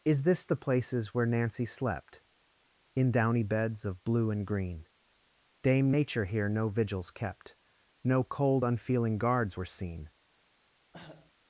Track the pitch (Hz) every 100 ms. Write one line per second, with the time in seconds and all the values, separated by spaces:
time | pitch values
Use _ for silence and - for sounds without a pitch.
0 | 156 147 151 180 - 147 - 127 - 127
1 | 104 123 117 117 117 - 117 - 127 76
2 | _ - _ _ _ _ _ _ _ -
3 | 131 117 113 120 104 110 113 107 104 92
4 | - 117 110 104 98 101 92 82 - _
5 | _ _ _ _ _ _ 135 131 135 143
6 | 147 120 92 110 101 107 110 104 104 95
7 | 90 - 107 - - - _ _ _ _
8 | 123 131 127 - 139 135 120 120 - 123
9 | 113 107 117 123 107 92 92 - 90 82
10 | 76 _ _ _ _ _ _ _ _ 170
11 | 160 - _ _